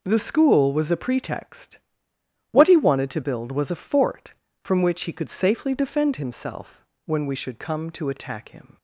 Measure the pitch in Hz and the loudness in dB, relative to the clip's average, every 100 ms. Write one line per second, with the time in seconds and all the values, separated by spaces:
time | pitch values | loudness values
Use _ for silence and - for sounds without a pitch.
0 | - 214 - 302 311 175 139 143 156 170 | 0 -2 0 2 4 6 4 0 -2 -2
1 | - 254 - - - - - - _ _ | 0 -2 -2 -8 -10 -20 -18 -18 _ _
2 | _ _ _ _ _ 247 302 339 220 135 | _ _ _ _ _ 4 8 6 6 2
3 | 135 151 135 120 120 135 143 175 - 285 | 0 -4 -4 -6 -4 -4 -4 -6 0 2
4 | 214 - - _ _ _ - 185 175 170 | 2 -2 -18 _ _ _ -2 2 2 0
5 | - - 165 - 190 233 269 269 277 294 | -4 -6 -8 0 0 0 -2 -2 -2 0
6 | 294 262 127 - 127 - - _ _ _ | 0 -2 -6 -6 -10 -10 -14 _ _ _
7 | - 156 143 135 - 117 - 156 160 - | -4 -2 -2 -4 -6 -10 -6 -6 -6 -6
8 | 143 135 - 110 - - - _ | -6 -6 -8 -12 -12 -20 -20 _